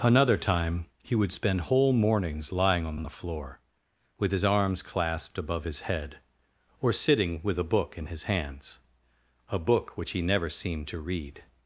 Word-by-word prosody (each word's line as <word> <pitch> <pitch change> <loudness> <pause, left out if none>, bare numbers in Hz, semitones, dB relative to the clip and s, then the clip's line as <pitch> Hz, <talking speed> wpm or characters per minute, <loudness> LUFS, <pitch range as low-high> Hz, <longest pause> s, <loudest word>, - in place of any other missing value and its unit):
Another 125 +2 +7
time, 85 -3 0 0.2
he - - -5
would 105 -5 +2
spend 95 -1 +2
whole 130 +6 +4
mornings 95 -10 +1
lying 90 -2 +3
on 75 -1 -6
on 80 - -6
the 75 - -7
floor, 80 -4 -8 0.6
with 100 -2 0
his 95 0 +1
arms 100 -2 +3
clasped 80 -4 -3
above 85 -2 -4
his 80 -4 -5
head, - - -5 0.6
or - - +3
sitting 85 -2 +3
with 100 -4 -1
a 85 -2 -3
book - - +1
in 80 - -7
his 80 -1 -8
hands, 70 -8 -3 0.7
a - - -1
book 80 - +1
which - - -4
he 90 - -2
never 85 -1 +1
seemed 80 -2 -2
to 85 - -6
read. 80 -3 -6
85 Hz, 180 wpm, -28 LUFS, 80-100 Hz, 0.7 s, Another